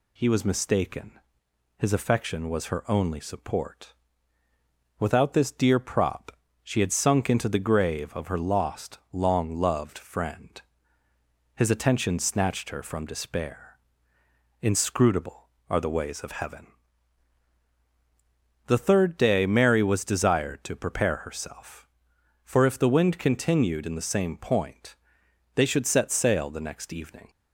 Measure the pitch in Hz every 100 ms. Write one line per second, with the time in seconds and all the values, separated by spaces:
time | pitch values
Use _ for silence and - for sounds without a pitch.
0 | _ _ 120 110 95 90 - 101 90 -
1 | - - _ _ _ _ _ _ 107 101
2 | - 117 - 80 80 80 - 87 - 104
3 | 90 76 - - - 95 71 - - _
4 | _ _ _ _ _ _ _ _ _ _
5 | 104 123 143 156 139 - 127 127 127 -
6 | 80 - - _ _ _ - 110 95 -
7 | 139 139 123 120 113 98 98 107 90 78
8 | 73 - 80 85 87 101 78 - - -
9 | _ 92 92 90 80 82 90 78 76 -
10 | - - 82 - - - _ _ _ _
11 | _ _ _ _ _ - 113 110 135 123
12 | - 87 - 104 95 - - 71 - 87
13 | 80 - - 87 76 - - _ _ _
14 | _ _ _ _ _ _ 117 101 - -
15 | 123 92 82 - _ _ _ 87 80 80
16 | 73 73 - - 78 - - _ _ _
17 | _ _ _ _ _ _ _ _ _ _
18 | _ _ _ _ _ _ - 123 - 196
19 | 185 170 117 95 95 107 123 113 101 98
20 | - 98 101 82 73 69 - - 90 -
21 | 98 76 - - - - - - _ _
22 | _ _ _ _ _ 131 131 - 127 143
23 | 180 165 143 123 - 165 101 78 78 80
24 | - 104 87 78 - 117 78 - - -
25 | _ _ _ _ _ - 127 147 120 135
26 | - - 127 92 73 78 78 71 - 82
27 | 78 82 - _ _